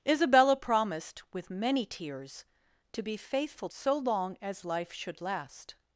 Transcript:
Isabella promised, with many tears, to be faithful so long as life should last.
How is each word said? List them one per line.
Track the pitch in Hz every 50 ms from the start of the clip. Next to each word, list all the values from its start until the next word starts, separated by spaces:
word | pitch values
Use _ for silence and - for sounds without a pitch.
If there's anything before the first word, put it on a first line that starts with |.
| _
Isabella | 277 302 277 339 262 247 262 262 277 269
promised, | 269 - - 233 220 220 208 165 160 - - - - - _
with | - 185 175 -
many | 185 190 220 262 277 269 214
tears, | _ - - 175 147 139 131 135 135 - - - _ _ _ _ _ _ _ _ _
to | - - 196
be | 220 214
faithful | - - - - 269 302 294 - - 208 175
so | - - - 269 277
long | 302 262 254 220 196 180 190 185 -
as | 208 196 196 - -
life | 175 165 170 175 170
should | - - - 185 165 -
last. | 170 185 196 170 143 135 - - - - - _ _ _ _